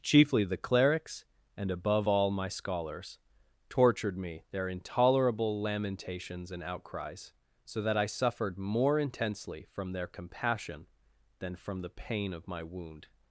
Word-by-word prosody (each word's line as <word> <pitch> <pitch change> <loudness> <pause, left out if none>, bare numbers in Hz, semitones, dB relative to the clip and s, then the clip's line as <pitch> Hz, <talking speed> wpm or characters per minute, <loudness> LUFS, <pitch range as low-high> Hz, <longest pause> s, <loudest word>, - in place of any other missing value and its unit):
Chiefly 150 -7 +8
the 95 -1 -2
clerics, 140 +6 +3 0.3
and 100 -1 -4
above 105 +4 +2
all 100 -1 +5
my 95 -1 -2
scholars, 90 -4 -6 0.5
tortured 110 -6 +4
me 85 -4 -7
their 95 -1 -2
intolerable 115 +2 +3
lamentations 95 -4 -4
and 90 -1 -8
outcries, 90 -1 -8 0.3
so 110 - -5
that 110 0 +1
I 105 0 +3
suffered 115 -4 -1
more 120 +10 +2
intensely 115 -7 -3
from 95 -2 -6
their 90 -1 -4
compassion 105 +6 -4 0.5
than 90 -1 -6
from 95 +1 -7
the 90 - -7
pain 100 -1 -4
of 85 +2 -11
my 85 -3 -6
wound. 80 -2 -11
100 Hz, 140 wpm, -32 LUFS, 90-115 Hz, 0.5 s, Chiefly